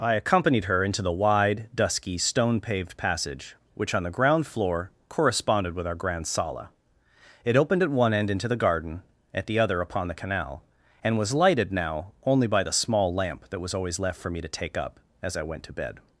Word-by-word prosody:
I 115 Hz, 0 st, +3 dB
accompanied 135 Hz, -, +4 dB
her 95 Hz, -1 st, +2 dB
into 100 Hz, 0 st, -1 dB
the 90 Hz, -, 0 dB
wide, 105 Hz, +3 st, +3 dB
dusky, 95 Hz, -6 st, 0 dB
stone 115 Hz, +6 st, +3 dB
paved 95 Hz, -4 st, -5 dB
passage -, -, -3 dB, 0.2 s
which -, -, -3 dB
on -, -, +1 dB
the 90 Hz, -, -5 dB
ground 140 Hz, -, +3 dB
floor 90 Hz, -4 st, -2 dB, 0.2 s
corresponded 90 Hz, -5 st, +2 dB
with 90 Hz, -1 st, -5 dB
our 85 Hz, -, -4 dB
grand 85 Hz, -2 st, -4 dB
sala. -, -, -3 dB, 0.8 s
It 120 Hz, 0 st, +2 dB
opened 155 Hz, +7 st, +5 dB
at 185 Hz, -, +4 dB
one 125 Hz, -5 st, +3 dB
end 105 Hz, 0 st, +1 dB
into 100 Hz, +3 st, -1 dB
the 120 Hz, 0 st, 0 dB
garden, 85 Hz, -6 st, 0 dB, 0.3 s
at 95 Hz, 0 st, -4 dB
the 110 Hz, 0 st, 0 dB
other 110 Hz, -5 st, +3 dB
upon 90 Hz, +1 st, -3 dB
the 85 Hz, -, -5 dB
canal, 90 Hz, -6 st, -5 dB, 0.4 s
and 110 Hz, +1 st, +2 dB
was 105 Hz, +4 st, 0 dB
lighted 175 Hz, -, +4 dB
now 85 Hz, -1 st, -3 dB
only 130 Hz, -2 st, +4 dB
by 105 Hz, -3 st, +3 dB
the 80 Hz, -3 st, -7 dB
small 100 Hz, -2 st, +3 dB
lamp 95 Hz, -1 st, -4 dB
that 100 Hz, -2 st, -7 dB
was 90 Hz, +2 st, -5 dB
always 90 Hz, -2 st, -3 dB
left 95 Hz, -2 st, -3 dB
for 95 Hz, -, -6 dB
me 85 Hz, -1 st, -6 dB
to 80 Hz, -, -10 dB
take -, -, -6 dB
up -, -, -6 dB, 0.2 s
as -, -, -5 dB
I -, -, -3 dB
went -, -, -9 dB
to -, -, -14 dB
bed. -, -, -8 dB
100 Hz, 210 wpm, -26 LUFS, 90-115 Hz, 0.8 s, opened